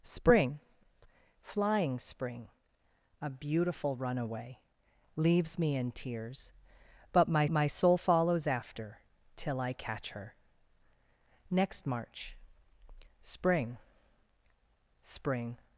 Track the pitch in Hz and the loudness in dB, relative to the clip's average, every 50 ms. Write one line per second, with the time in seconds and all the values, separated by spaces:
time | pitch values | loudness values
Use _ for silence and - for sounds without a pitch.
0 | - - - - - 165 240 208 143 123 147 147 _ _ _ _ _ _ _ _ | -8 -6 -6 2 6 8 8 8 6 2 -2 -8 _ _ _ _ _ _ _ _
1 | - - _ _ _ _ _ _ _ - - 208 202 208 214 214 175 139 127 - | -20 -20 _ _ _ _ _ _ _ -6 -2 0 0 2 2 2 2 0 -2 -2
2 | - - - - 135 123 120 120 113 - _ _ _ _ _ _ _ _ _ _ | -4 -8 -6 -6 -6 -6 -6 -10 -14 -16 _ _ _ _ _ _ _ _ _ _
3 | _ _ _ _ 165 147 135 127 143 147 151 165 175 175 170 - - 143 135 120 | _ _ _ _ -8 -8 -8 -6 -4 0 0 2 2 0 -2 -2 -4 -4 -2 -2
4 | 131 123 127 127 117 110 113 110 117 127 127 - _ _ _ _ _ _ _ _ | -4 -2 -2 -2 -2 -4 -6 -8 -8 -12 -16 -20 _ _ _ _ _ _ _ _
5 | _ _ _ 160 156 165 170 175 170 165 - - 165 151 143 131 123 123 - - | _ _ _ 2 4 4 4 4 4 2 0 0 0 0 0 0 -2 -4 -4 -6
6 | - 131 120 113 113 117 131 - - - - - - - - - - - - - | -8 -6 -6 -6 -8 -10 -10 -12 -14 -16 -18 -20 -20 -20 -20 -20 -20 -20 -20 -20
7 | - - - 180 170 - 160 151 151 147 160 151 147 147 - - - 175 180 175 | -20 2 4 4 4 4 4 2 2 4 2 2 2 2 0 4 6 6 6 6
8 | - - 170 165 165 175 175 170 147 151 131 120 - - - - 110 104 104 - | 4 4 4 4 4 2 2 0 0 0 -2 -2 -4 -8 -12 -12 -12 -12 -14 -20
9 | _ _ _ _ _ - - - - 156 135 131 127 127 127 - - - 110 104 | _ _ _ _ _ -18 -14 -6 -4 -4 -2 -2 -2 -4 -4 -6 -6 -6 -6 -6
10 | - - - 107 98 107 - _ _ _ _ _ _ _ _ _ _ _ _ _ | -8 -10 -10 -10 -12 -12 -16 _ _ _ _ _ _ _ _ _ _ _ _ _
11 | _ _ _ _ _ _ _ _ _ - 180 185 190 - - - - 143 123 117 | _ _ _ _ _ _ _ _ _ -2 0 0 0 0 -2 -6 -4 -4 -4 -4
12 | 113 - - - - - - - - - - - - _ _ _ - - - - | -6 -10 -14 -14 -14 -14 -14 -18 -20 -20 -20 -20 -20 _ _ _ -20 -20 -20 -20
13 | - - _ _ - - - - - 185 180 160 120 117 123 - - - _ _ | -20 -20 _ _ -8 -8 -8 0 2 2 2 2 0 -4 -8 -12 -16 -20 _ _
14 | _ _ _ _ _ _ _ _ _ _ _ _ _ _ _ _ _ _ _ _ | _ _ _ _ _ _ _ _ _ _ _ _ _ _ _ _ _ _ _ _
15 | _ - - - - 147 131 120 117 117 120 - - _ _ | _ -10 -10 -6 -2 -2 -2 -2 -4 -6 -8 -12 -16 _ _